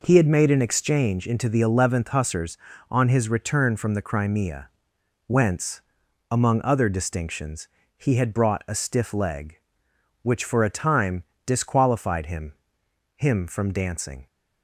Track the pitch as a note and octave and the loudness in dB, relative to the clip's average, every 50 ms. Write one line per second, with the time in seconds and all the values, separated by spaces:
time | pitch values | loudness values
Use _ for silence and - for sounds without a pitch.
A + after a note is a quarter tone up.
0 | - - F3 F3 E3+ D3 D#3 D3+ D3+ C#3+ C#3+ C3+ B2 A2+ - - - - D3+ D3 | 4 8 6 8 8 6 4 4 4 4 4 2 2 0 -2 -4 -2 0 0 2
1 | C3 G#2+ F#2+ F#2 - G#2+ A#2+ A2+ - A#2 G#2+ A#2 A2+ A2+ A2+ B2 B2+ B2 B2 B2 | 2 0 0 -2 -4 -4 -4 -2 -2 0 0 2 2 2 4 4 4 4 2 -2
2 | A2 - - C3+ B2 - - F2 E2 E2+ - _ - - - - - _ - B2 | -2 0 -2 -2 -2 -2 -4 -4 -6 -6 -10 _ -20 -20 -20 -20 -12 _ 0 2
3 | B2+ B2 B2+ C3+ A2+ A2 A#2 A2+ _ - D3+ D3 C3+ B2 A2+ G#2+ - A2 G#2 G2+ | 2 4 4 2 2 0 -2 -2 _ -2 0 0 2 0 0 0 -2 -2 -2 -2
4 | - - - G#2+ G2+ G2+ G#2 G#2+ G2+ F2+ D2 C#2 C#2 - _ _ _ _ _ _ | -2 -2 -2 0 0 0 0 0 -2 -2 -6 -8 -14 -18 _ _ _ _ _ _
5 | _ _ _ _ _ - A2+ C3+ B2 G2+ F2+ E2+ - - - - _ _ _ _ | _ _ _ _ _ 0 2 2 2 2 0 -2 -6 -10 -10 -12 _ _ _ _
6 | _ _ _ _ _ _ A#2 A#2+ A#2+ A#2 A2+ A2+ - A#2+ C#3+ C3 B2 G#2 F#2 F#2+ | _ _ _ _ _ _ 0 2 4 4 2 2 2 0 2 2 2 0 0 -2
7 | - - - F#2 E2 E2 - - D#2+ D2+ D#2 D#2 - _ _ _ _ _ _ _ | -4 -4 -6 -6 -6 -6 -8 -10 -10 -10 -12 -14 -16 _ _ _ _ _ _ _
8 | - C#3+ C3 A#2+ C3 A#2 G2+ A#2 A2+ G#2+ G2+ - - - G#2+ - - - - B2 | -2 0 2 2 0 0 0 2 2 2 0 -2 -6 -8 -6 -6 -6 -2 -2 -2
9 | A2+ - - G2+ G2+ F2 D2+ C#2+ D#2 D#2 - _ _ _ _ _ _ _ _ _ | -2 -2 -4 -4 -2 -2 -4 -6 -10 -14 -16 _ _ _ _ _ _ _ _ _
10 | _ _ _ _ _ A#2 B2 - - - - A#2 A2 G#2 - - - D#3 D3+ C3+ | _ _ _ _ _ -2 -2 -2 -2 -2 0 2 2 0 -2 -2 -2 0 2 2
11 | G2+ F#2 F2+ F2+ - _ _ _ _ - B2+ A#2+ - - - C#3 C3 B2+ A#2+ G#2 | 0 0 -2 -6 -8 _ _ _ _ -4 -2 -2 -2 0 2 2 4 4 2 0
12 | - G2+ F2 E2 E2 E2+ F2 D#2+ D#2 D2+ - _ _ _ _ _ _ _ _ _ | -2 -4 -4 -4 -4 -6 -8 -8 -8 -12 -16 _ _ _ _ _ _ _ _ _
13 | _ _ _ _ C#3+ D3 A#2+ G2 F2 E2+ - - G2+ G2+ F2 G2 F#2 F2+ E2+ - | _ _ _ _ -2 0 0 0 -2 -4 -4 -4 -4 -2 -2 -2 -4 -4 -6 -8
14 | - - C2+ B1+ C2 _ _ _ _ _ _ _ | -10 -12 -12 -16 -18 _ _ _ _ _ _ _